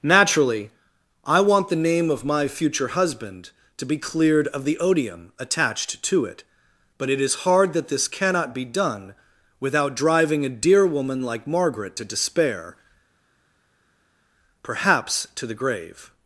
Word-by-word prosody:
"Naturally, 145 - +5 0.5
I 180 - +5
want 200 0 +3
the 175 - 0
name 165 0 +1
of 135 -4 -3
my 150 0 0
future 145 +2 -2
husband 115 - -4 0.3
to - - -8
be 150 +3 -2
cleared 155 0 +2
of 140 -2 -7
the 150 +2 -1
odium 125 - -1
attached - - -2
to - - +1
it, - - -14 0.5
but 135 - -5
it 135 0 0
is 135 +5 0
hard 185 0 +4
that 165 -2 -3
this 140 - +1
cannot 185 -5 -1
be 130 0 -6
done 105 - -4 0.5
without 140 0 -1
driving 155 +1 +2
a 135 - -2
dear 185 - +5
woman 135 -5 -3
like 115 -3 -6
Margaret 145 - -2
to - - -8
despair, - - -2 1.8
perhaps - - +1
to - - -6
the - - -8
grave." - - -6
150 Hz, 150 wpm, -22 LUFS, 130-170 Hz, 1.8 s, Naturally